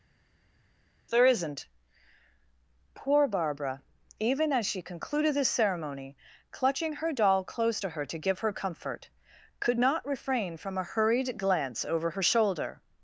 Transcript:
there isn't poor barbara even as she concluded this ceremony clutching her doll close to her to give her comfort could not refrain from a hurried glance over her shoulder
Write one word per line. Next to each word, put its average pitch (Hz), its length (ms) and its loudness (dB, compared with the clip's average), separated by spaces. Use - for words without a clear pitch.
there 240 140 6
isn't 175 400 2
poor 285 320 4
barbara 151 560 -2
even 269 320 0
as 233 160 0
she 190 120 -4
concluded 294 540 -2
this 269 160 0
ceremony 151 680 -2
clutching 285 420 0
her 320 180 -2
doll 196 320 4
close 226 380 -2
to 180 120 -4
her 147 160 -4
to 160 120 -8
give 185 220 -2
her 214 100 0
comfort - 580 -6
could 233 180 2
not 254 300 2
refrain 254 500 -2
from 190 220 -6
a 185 40 -2
hurried 226 540 0
glance 165 480 0
over 160 280 0
her 190 100 -4
shoulder 170 580 0